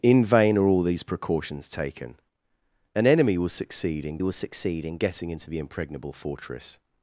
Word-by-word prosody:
In 125 0 +8
vain 105 -1 +6
are 100 0 +5
all 95 -2 +5
these 85 -1 0
precautions 75 -1 -4
taken. - - -7 0.8
An 105 +3 +3
enemy 135 - +6
will 90 0 0
succeed 80 -3 -1
in 75 +1 -7
will 95 0 0
succeed 80 -2 -3
in 80 +1 -7
getting 85 0 -2
into 80 -2 -8
the 80 0 -5
impregnable 70 -3 -8
fortress. 70 -4 -8
85 Hz, 170 wpm, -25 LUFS, 80-105 Hz, 0.8 s, In